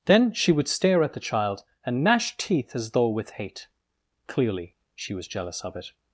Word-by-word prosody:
Then 220 +5 +7
she 225 -6 +4
would 145 -4 +1
stare 185 -3 +4
at 150 - -3
the - - -9
child 105 -3 -2 0.2
and 125 +2 -1
gnash 235 +3 +4
teeth 160 - -2
as 115 -2 -5
though 120 -1 +3
with 110 -2 -4
hate. - - -11 0.6
Clearly 95 -9 -2 0.2
she - - -8
was 90 -3 -9
jealous 90 -4 -7
of - - -9
it. - - -10
125 Hz, 195 wpm, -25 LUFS, -, 0.6 s, Then